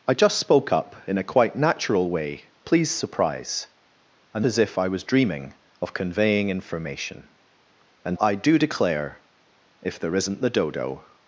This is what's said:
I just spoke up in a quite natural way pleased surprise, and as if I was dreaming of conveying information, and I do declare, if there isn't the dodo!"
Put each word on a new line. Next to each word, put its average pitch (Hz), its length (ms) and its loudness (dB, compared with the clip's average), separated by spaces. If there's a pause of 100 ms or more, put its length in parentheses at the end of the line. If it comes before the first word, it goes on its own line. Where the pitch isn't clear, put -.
I 131 60 2
just 202 260 4
spoke 139 320 2
up - 240 0 (120)
in 98 100 -2
a 95 60 -2
quite 117 320 2
natural 110 540 0
way 76 380 -4 (160)
pleased 165 280 2
surprise, - 760 -4 (640)
and 110 120 0
as 113 140 2
if 107 200 2
I 92 100 0
was 95 160 -2
dreaming 82 500 0 (260)
of - 140 -6
conveying 101 560 0
information, 82 760 -8 (760)
and 90 160 -2
I 104 140 2
do 147 240 2
declare, 85 640 0 (600)
if 92 160 -6
there 85 160 -4
isn't 98 260 -2
the 127 100 0
dodo!" 69 540 -2 (240)